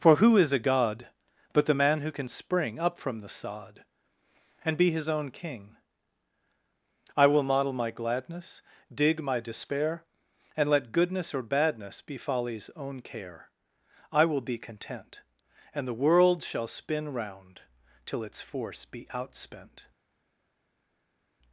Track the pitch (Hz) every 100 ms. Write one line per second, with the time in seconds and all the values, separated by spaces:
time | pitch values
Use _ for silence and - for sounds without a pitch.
0 | 170 151 226 220 151 131 120 131 117 110
1 | - _ _ _ _ 147 147 139 143 151
2 | 151 - 131 - - 180 135 117 170 -
3 | 139 113 101 - 110 104 104 104 _ _
4 | _ _ _ _ _ _ 165 151 175 160
5 | 151 156 143 - 170 117 101 113 _ _
6 | _ _ _ _ _ _ _ _ _ _
7 | _ - 143 147 135 135 139 127 117 113
8 | 117 123 135 170 - - _ _ _ 117
9 | 151 156 143 123 110 113 - 143 151 165
10 | _ _ _ _ _ - 147 147 123 170
11 | 175 185 170 135 117 139 156 123 101 -
12 | - 135 - 127 120 110 - 170 139 135
13 | - 117 92 82 - _ _ _ _ _
14 | _ 151 165 147 123 117 - 107 - 120
15 | - - _ _ _ _ - 151 127 117
16 | 143 175 180 175 - 127 117 - - 151
17 | 151 127 107 95 95 92 _ _ _ _
18 | - 127 107 - - 135 110 - - 120
19 | - 127 131 - - 98 98 - - _
20 | _ _ _ _ _ _ _ _ _ _
21 | _ _ _ _ _